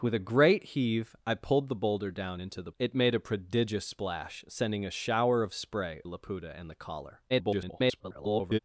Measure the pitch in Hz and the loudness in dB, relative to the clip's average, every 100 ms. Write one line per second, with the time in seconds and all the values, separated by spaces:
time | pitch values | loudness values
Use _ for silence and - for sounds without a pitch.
0 | 117 110 95 120 156 208 - 147 120 113 | 0 -2 2 6 6 6 0 -2 2 0
1 | 113 - - 113 - 139 139 113 104 104 | -2 -8 -4 -4 2 2 2 -2 0 0
2 | 98 90 92 90 92 - 87 - 123 131 | -2 -6 -6 -6 -8 -10 -12 -4 -2 4
3 | 123 117 - 104 90 117 113 104 - - | 4 2 -2 -4 0 0 2 -2 -4 -6
4 | 98 82 78 - - - 113 104 98 - | -4 -4 -8 -14 -16 -4 -2 0 -4 -4
5 | - 113 123 120 104 - - 104 90 80 | 0 2 4 4 0 -4 -6 -4 -4 -8
6 | 87 87 - 95 82 76 85 - - 80 | -10 -12 -8 -8 -8 -12 -14 -12 -10 -10
7 | 69 - _ 131 101 101 92 - 127 - | -10 -18 _ 2 4 0 -2 2 2 2
8 | - - 104 107 92 107 | -12 -6 0 0 2 2